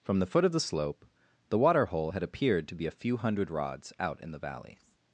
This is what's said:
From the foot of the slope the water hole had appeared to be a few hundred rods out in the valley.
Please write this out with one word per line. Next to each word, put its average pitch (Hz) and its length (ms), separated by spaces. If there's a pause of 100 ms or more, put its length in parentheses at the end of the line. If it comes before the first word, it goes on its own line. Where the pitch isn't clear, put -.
From 98 160
the 92 60
foot 170 200
of 180 60
the 165 80
slope 76 460 (440)
the 104 100
water 147 280
hole 80 240
had 98 140
appeared 107 440
to 90 80
be 82 100
a 78 60
few 120 260
hundred 101 320
rods 71 500
out 82 220
in 82 100
the 76 60
valley. 64 400 (360)